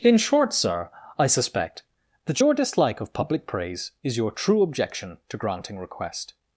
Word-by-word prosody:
In 240 -1 +8
short, 275 +4 +4
sir, 85 0 +1 0.3
I - - +5
suspect, - - +1 0.4
that 160 - 0
your 290 +4 +6
dislike 275 -3 +1
of - - -9
public 155 0 -3
praise 90 0 -6
is 130 -4 -2
your 110 -2 0
true 200 - +2
objection 125 - -2
to - - -9
granting 100 -2 -6
request. 90 - -9
155 Hz, 165 wpm, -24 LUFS, -, 0.4 s, In